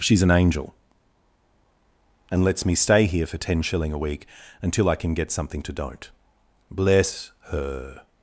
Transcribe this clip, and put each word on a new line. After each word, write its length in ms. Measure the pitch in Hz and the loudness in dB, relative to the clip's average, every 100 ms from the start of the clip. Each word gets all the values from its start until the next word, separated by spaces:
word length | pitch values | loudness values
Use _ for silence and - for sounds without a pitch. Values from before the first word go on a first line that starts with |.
She's 220 | - 107 | 4 4
an 80 | 92 | 6
angel, 420 | 87 90 78 - _ _ _ _ _ _ _ _ _ _ _ _ _ _ _ _ | 6 4 2 -8 _ _ _ _ _ _ _ _ _ _ _ _ _ _ _ _
and 120 | 92 | 0
lets 220 | 92 90 | 2 0
me 100 | 95 | -2
stay 300 | 85 - 107 | 0 4 4
here 220 | 104 87 78 | 4 0 -4
for 100 | - | -6
ten 240 | - 85 | -2 -2
shilling 320 | 80 87 78 | 0 -2 -4
a 60 | 76 | -4
week 300 | 76 73 - - - - | -6 -6 -12 -20 -20 -8
until 260 | 92 - 95 | -4 0 0
I 60 | |
can 180 | 80 85 | 0 -2
get 180 | 80 78 | -2 -4
something 300 | - 76 78 | -6 -6 -8
to 100 | - | -10
don't. 360 | 71 69 - - _ _ _ _ _ _ | -8 -10 -10 -20 _ _ _ _ _ _
Bless 640 | 95 95 98 92 - - _ - | -2 4 4 4 -4 -16 _ -8
her!" 520 | 78 69 67 65 - _ _ | -6 -6 -8 -12 -18 _ _